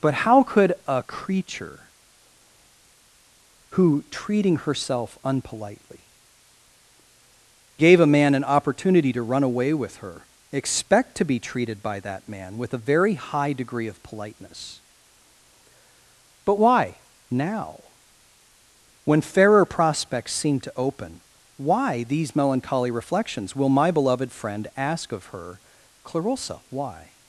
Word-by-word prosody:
But 150 -3 +2
how 245 - +6
could 200 -7 +3
a 130 -3 -1
creature 190 +5 -8 1.8
who 165 -6 +3
(treating 205 -5 0
herself 135 -6 -4
unpolitely) 110 -6 -8 1.7
gave 170 +4 +9
a 165 - +8
man 145 -1 +5
an 135 +1 +1
opportunity 145 +2 +2
to 120 -1 -4
run 130 +4 0
away 125 +3 0
with 130 -7 -5
her, - - -16 0.3
expect 225 +7 +1
to 205 - 0
be 130 -5 -1
treated 115 -3 -7
by 105 -2 -6
that 100 0 -11
man 100 0 -13
with 125 +2 -8
a 120 -4 -6
very 175 - +3
high 145 -4 -3
degree 120 -4 -6
of 110 - -14
politeness? 105 -1 -15 1.6
But 200 +1 +2
why, 235 +2 +4 0.3
now, 160 - -5 1.2
when 150 +1 +4
fairer 190 +5 +6
prospects 150 -8 -1
seem 145 -4 0
to - - -13
open, 90 -10 -6 0.4
why 120 0 0
these 150 +4 -4
melancholy 130 -3 0
reflections? 120 - -5
will 135 0 +1
my 145 +6 +4
beloved 130 -5 0
friend 105 -2 -8
ask 155 +1 -4
of 100 -4 -9
her 90 +2 -15 0.4
Clarissa? 230 +11 -5
Why? - - -10
140 Hz, 120 wpm, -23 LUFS, 120-170 Hz, 1.8 s, gave